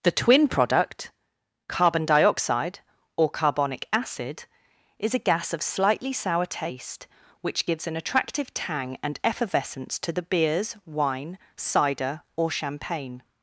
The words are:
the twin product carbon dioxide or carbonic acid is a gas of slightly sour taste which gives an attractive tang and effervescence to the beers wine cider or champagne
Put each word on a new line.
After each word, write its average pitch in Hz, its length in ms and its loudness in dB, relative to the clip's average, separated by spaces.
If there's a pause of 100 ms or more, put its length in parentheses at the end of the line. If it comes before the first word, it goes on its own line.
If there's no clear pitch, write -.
the 175 80 6
twin 277 360 6
product - 640 2 (560)
carbon 170 400 2
dioxide 151 720 2 (360)
or 160 140 4
carbonic 143 640 0
acid 165 520 -4 (520)
is 208 160 0
a 254 60 2
gas 170 340 0
of 156 80 -4
slightly 214 500 0
sour 180 360 0
taste - 600 -10 (340)
which - 260 -2
gives 165 200 -2
an 160 120 -4
attractive - 560 -2
tang 131 500 -6
and 147 220 -4
effervescence - 760 -2
to - 140 -4
the 170 100 -2
beers 165 640 0
wine 147 520 -2 (200)
cider 139 640 -2 (160)
or 165 120 0
champagne 143 760 -6 (200)